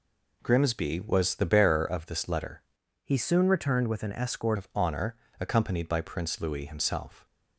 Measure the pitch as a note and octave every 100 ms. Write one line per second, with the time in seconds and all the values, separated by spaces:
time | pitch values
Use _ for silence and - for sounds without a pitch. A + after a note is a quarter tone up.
0 | _ _ _ _ - B2 C#3 A2+ D2+ E2
1 | G#2 F#2+ F#2 - F2 G#2 G2 D#2 D#2+ F2
2 | - D#2+ - D#2+ - - _ _ _ _
3 | _ C3+ - F3 F#3 F#3+ C#3+ B2+ A#2 A2
4 | G2+ - A#2+ - A2+ G#2+ - G#2 F2 D2
5 | G#2+ - _ _ - A#2 A2 F2+ D#2+ E2
6 | - - E2+ - E2 D2 C#2+ D2+ - E2
7 | D2 - _ _ _